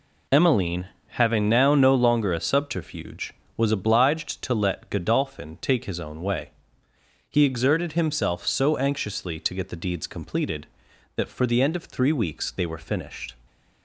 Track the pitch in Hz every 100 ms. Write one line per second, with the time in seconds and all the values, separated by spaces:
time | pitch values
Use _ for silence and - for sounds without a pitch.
0 | _ _ _ 139 175 113 87 87 90 _
1 | _ - 117 110 104 117 139 147 131 135
2 | 120 120 104 85 - 139 147 95 - 82
3 | 85 85 - - _ - 113 104 107 110
4 | 135 160 - - - 117 101 - - 104
5 | 87 120 139 - 78 82 - 127 110 85
6 | 78 78 92 82 73 _ _ _ _ _
7 | _ _ _ 147 143 123 127 165 175 170
8 | 160 - 98 90 - - 139 127 139 139
9 | 107 - 90 80 - 92 92 85 92 87
10 | - 85 78 165 135 76 - _ _ _
11 | _ - - - 123 120 139 165 - -
12 | 131 156 87 - - - 87 80 - 98
13 | 71 - - - _ _ _ _